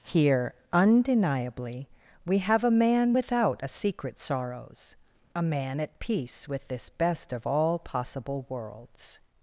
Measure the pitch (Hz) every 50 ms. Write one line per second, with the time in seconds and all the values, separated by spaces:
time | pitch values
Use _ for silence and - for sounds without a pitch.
0 | _ - - 165 147 143 135 127 123 - - _ _ _ - 180 196 214 226 240
1 | 247 269 254 226 196 156 139 131 123 123 - - 123 120 120 127 139 _ - _
2 | _ - - _ - 170 190 196 185 196 220 226 240 240 226 226 226 233 240 240
3 | 240 240 233 254 247 - 247 240 226 151 127 - - 135 - - - 208 - -
4 | - 127 117 - - - 143 127 127 123 123 120 117 - - - - - - -
5 | - _ _ _ _ _ _ 175 170 165 151 143 135 135 135 147 156 - _ _
6 | - - 226 160 127 123 - - - 143 139 139 - - 127 120 - - _ -
7 | 165 175 170 - - - 127 117 - 127 139 151 156 165 170 170 - - - 127
8 | 123 - - 135 113 - 139 139 127 _ 131 123 113 107 104 110 120 - _ -
9 | - - - - _ _ _ _